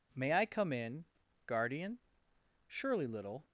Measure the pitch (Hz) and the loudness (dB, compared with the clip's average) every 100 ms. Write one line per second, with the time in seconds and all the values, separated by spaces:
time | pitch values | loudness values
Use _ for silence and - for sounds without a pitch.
0 | _ 131 131 170 220 - 190 123 113 143 | _ -2 2 4 2 0 0 0 -2 -8
1 | 170 _ _ _ - 113 117 143 190 240 | -12 _ _ _ 0 2 2 0 -4 -8
2 | _ _ _ _ _ _ _ - 269 226 | _ _ _ _ _ _ _ -4 0 2
3 | 131 110 98 123 - | 0 -2 -6 -8 -10